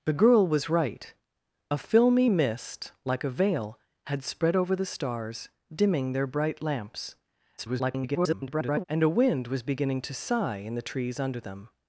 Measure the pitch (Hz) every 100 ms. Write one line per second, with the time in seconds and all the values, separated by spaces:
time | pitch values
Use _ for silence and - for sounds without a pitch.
0 | - 147 226 233 185 151 - 165 135 -
1 | - _ _ _ _ _ _ 147 - 220
2 | 247 247 254 180 131 117 - - - _
3 | 131 127 139 127 202 151 107 - _ _
4 | - 139 - - 165 185 180 190 190 -
5 | 135 117 113 117 - _ _ 156 208 160
6 | 131 131 135 147 156 - 156 135 104 -
7 | - - _ _ _ - 113 123 131 131
8 | 127 143 175 170 135 151 139 147 185 160
9 | 156 180 262 143 117 131 120 135 139 131
10 | - 139 - 240 160 98 104 120 - 135
11 | 123 120 135 123 104 98 107 _